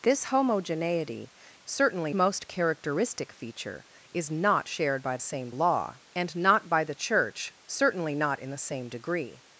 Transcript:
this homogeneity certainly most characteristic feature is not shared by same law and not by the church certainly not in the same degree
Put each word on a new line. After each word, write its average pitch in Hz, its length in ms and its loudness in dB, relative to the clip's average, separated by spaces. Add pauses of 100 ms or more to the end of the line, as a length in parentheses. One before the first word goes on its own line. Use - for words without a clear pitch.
this 277 220 2
homogeneity 170 1040 0 (320)
certainly 185 500 0
most 190 320 2
characteristic 165 880 -2
feature 113 520 -10 (280)
is 156 180 -4
not 170 380 2
shared 139 340 0
by 127 180 -4
same 127 320 -8
law 131 500 0 (140)
and 175 220 -4
not 190 320 4
by 165 160 4
the 151 120 -4
church - 580 0 (120)
certainly 175 500 0
not 147 260 0
in 131 100 -8
the 139 60 -8
same 127 320 -6
degree 120 540 -6 (160)